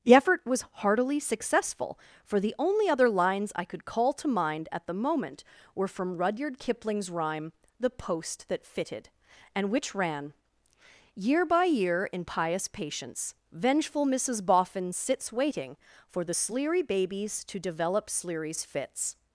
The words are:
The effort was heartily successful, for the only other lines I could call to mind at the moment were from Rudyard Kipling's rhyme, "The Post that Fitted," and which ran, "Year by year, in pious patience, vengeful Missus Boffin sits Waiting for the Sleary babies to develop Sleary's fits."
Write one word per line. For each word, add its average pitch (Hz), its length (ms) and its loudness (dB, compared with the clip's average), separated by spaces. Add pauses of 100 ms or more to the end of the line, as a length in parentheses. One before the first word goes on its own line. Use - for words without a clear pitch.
The 233 120 12
effort 330 300 6
was 247 280 0
heartily 247 460 2
successful, - 800 -2 (260)
for 208 140 0
the 208 180 0
only 392 320 2
other 254 180 4
lines 196 480 2
I 175 100 -4
could - 200 -12
call 247 280 0
to - 140 -6
mind 160 440 -2
at - 160 -8
the 175 80 -6
moment 214 480 -2 (320)
were 190 120 -2
from 185 300 -6
Rudyard 214 400 -2
Kipling's 208 540 -4
rhyme, 156 420 -4 (260)
"The 247 120 -2
Post - 560 -8
that - 180 -4
Fitted," - 440 -8 (440)
and 196 160 -2
which 262 240 -2
ran, 151 400 -4 (800)
"Year 277 320 2
by 349 200 4
year, 196 420 2
in 175 180 -6
pious 170 460 -2
patience, - 640 -8 (180)
vengeful 285 540 0
Missus 254 340 0
Boffin 180 540 2
sits - 400 -4
Waiting 220 440 -4 (320)
for 175 160 -4
the 165 120 -4
Sleary 285 480 0
babies 196 640 -2
to - 120 -10
develop 175 520 -2
Sleary's 160 560 -6
fits." - 500 -6 (200)